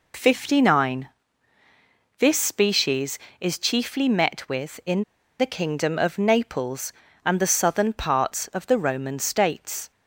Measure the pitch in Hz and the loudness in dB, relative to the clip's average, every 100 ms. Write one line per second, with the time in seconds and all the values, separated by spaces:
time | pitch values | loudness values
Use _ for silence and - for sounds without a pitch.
0 | _ - 254 254 - 285 233 147 131 127 | _ 2 2 2 0 4 4 4 2 -4
1 | 135 _ _ _ _ _ _ _ _ _ | -10 _ _ _ _ _ _ _ _ _
2 | _ _ 262 311 - - 202 196 - 135 | _ _ 2 2 -2 0 2 2 0 -2
3 | 139 - - _ 180 - - 240 240 269 | -4 -8 -16 _ -6 -2 -2 -2 -2 -2
4 | 269 196 156 - - 131 147 - - 185 | 0 2 0 -2 -6 -6 -6 -10 -2 -2
5 | 208 _ _ - 254 - 160 151 156 160 | -2 _ _ -4 -4 -2 -4 0 -2 0
6 | 175 - 208 226 233 - 127 135 - _ | -2 0 2 2 0 -6 -6 -8 -12 _
7 | _ _ 170 180 185 - 175 185 214 220 | _ _ -2 0 2 2 2 2 0 -2
8 | 156 131 131 - - 185 - 254 147 131 | 0 0 0 -4 -8 -10 0 2 2 -2
9 | 135 139 - - 190 - - - - _ | -6 -6 -4 2 2 0 -10 -12 -12 _